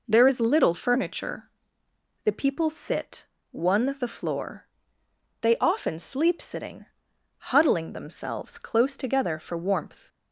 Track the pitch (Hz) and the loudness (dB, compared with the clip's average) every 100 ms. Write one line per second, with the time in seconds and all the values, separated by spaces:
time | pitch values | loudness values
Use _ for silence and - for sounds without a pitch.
0 | - 220 254 262 226 302 233 170 - 262 | 4 6 6 4 2 4 4 2 0 0
1 | 185 - - 220 - _ _ _ _ _ | 0 -4 -6 -8 -14 _ _ _ _ _
2 | _ _ - 214 277 269 320 311 - 175 | _ _ -4 0 -2 0 -2 0 -2 -2
3 | - - - _ _ - 170 202 262 277 | -6 -16 -18 _ _ -2 2 2 0 -2
4 | 240 - 165 139 - 196 _ _ _ _ | -6 -4 -4 -2 -6 -12 _ _ _ _
5 | _ _ _ _ 226 233 262 427 - 160 | _ _ _ _ 0 2 2 2 -4 -2
6 | - 262 330 339 - 165 101 85 - _ | -2 2 0 0 -4 -4 -8 -12 -18 _
7 | _ _ _ _ - 269 330 180 165 165 | _ _ _ _ 2 4 4 2 -2 -8
8 | 147 - - 117 - - - 226 269 - | -8 -6 -4 -6 -6 -8 -2 0 2 0
9 | 247 269 202 160 - 170 180 185 - - | -2 -2 -2 -4 -6 -4 0 -2 -2 -18
10 | - _ _ | -20 _ _